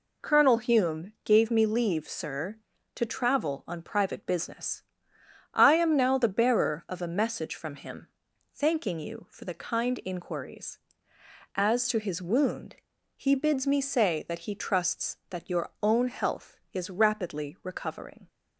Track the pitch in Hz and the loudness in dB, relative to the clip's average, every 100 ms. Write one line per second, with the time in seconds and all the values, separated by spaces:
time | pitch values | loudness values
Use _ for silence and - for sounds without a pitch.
0 | _ _ - 294 294 226 - 233 175 160 | _ _ 2 4 6 4 4 2 2 -2
1 | 185 _ - 214 226 226 220 220 233 160 | -8 _ 4 4 6 2 2 2 0 0
2 | - - 156 139 175 220 _ _ _ - | -4 -8 -6 -4 -6 -8 _ _ _ -6
3 | 233 - 240 269 165 139 - 170 - 208 | -4 -2 0 0 0 -4 -6 -8 -2 0
4 | 196 139 - 180 - - - - _ _ | 0 -2 -2 -2 -2 -10 -10 -10 _ _
5 | _ _ _ - _ - 247 330 330 294 | _ _ _ -20 _ 4 6 6 4 2
6 | 254 269 220 190 240 226 156 156 - 180 | 2 2 2 2 2 4 2 -2 -8 -6
7 | 175 175 220 - 160 - 156 143 - - | -4 -2 -2 -2 -8 -6 -10 -10 -12 -12
8 | - _ _ _ _ - 302 330 - 165 | -16 _ _ _ _ -2 0 0 -2 -4
9 | 151 - - - 185 165 - 226 240 247 | -6 -10 -14 -12 -10 -10 -4 -2 -2 -2
10 | 190 180 - 151 147 - - - _ _ | -4 -6 -4 -6 -6 -12 -14 -16 _ _
11 | _ _ - - - - 208 240 - 220 | _ _ -20 -20 -6 0 2 2 0 -2
12 | 208 170 175 247 269 135 - - _ _ | -2 -6 0 2 2 0 -10 -18 _ _
13 | _ _ 277 269 302 269 277 285 269 254 | _ _ 0 2 2 0 2 0 0 2
14 | 196 160 - 170 - 202 - 185 175 - | 2 2 -4 -6 -6 -6 0 0 0 -6
15 | - - _ 170 - 175 - _ 214 226 | -10 -10 _ -10 -2 -2 -2 _ 2 2
16 | 247 - 175 - - _ _ 185 175 185 | 0 -2 -2 -2 -12 _ _ -8 -6 2
17 | 214 220 185 147 147 180 185 - 170 - | 2 2 -6 -6 -8 -8 -10 -6 -8 -8
18 | - - - _ _ | -14 -16 -20 _ _